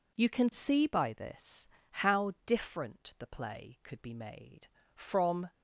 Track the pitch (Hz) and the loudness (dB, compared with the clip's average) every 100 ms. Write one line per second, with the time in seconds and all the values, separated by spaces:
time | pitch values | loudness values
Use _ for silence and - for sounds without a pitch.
0 | _ - 233 - 240 - - 285 302 180 | _ 0 0 4 4 6 6 4 4 2
1 | 123 110 - - - - - _ _ - | -2 -4 -12 -10 -8 -8 -10 _ _ 0
2 | 196 202 202 185 - 233 - 175 120 - | 2 2 0 -6 0 0 0 -8 -8 -10
3 | - - - - 113 104 107 123 - 127 | -16 -14 -14 -8 -8 -8 -14 -20 -18 -14
4 | 120 117 107 - 117 - - _ _ _ | -12 -12 -12 -14 -18 -20 -20 _ _ _
5 | - 196 175 175 175 _ | -2 2 2 0 -6 _